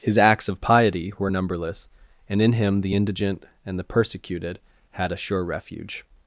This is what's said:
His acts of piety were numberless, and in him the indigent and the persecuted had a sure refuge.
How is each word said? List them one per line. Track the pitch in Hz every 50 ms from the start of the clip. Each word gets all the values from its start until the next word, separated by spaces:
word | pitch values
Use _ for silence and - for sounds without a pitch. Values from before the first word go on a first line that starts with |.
His | - 110 104
acts | 101 101 107 110 - - -
of | 95 -
piety | - - 117 120 117 104 90 90 82 95 98 -
were | 98
numberless, | 95 95 95 95 90 90 85 85 82 - - - _ _ _ - _ _ _ _ -
and | 98 101
in | 110 117 117
him | 113 110 101 98 101
the | 95 95 98
indigent | 101 101 104 95 95 104 98 95 - - - _ _ _
and | 101 92 90
the | 90
persecuted | _ - 117 113 - - 92 - - 90 85 87 85 92 - _ _ _ _ _ _
had | _ - 92 87
a | 101
sure | 98 - - 101 92 90
refuge. | 85 76 78 - - - - 80 - - - - _ - _ _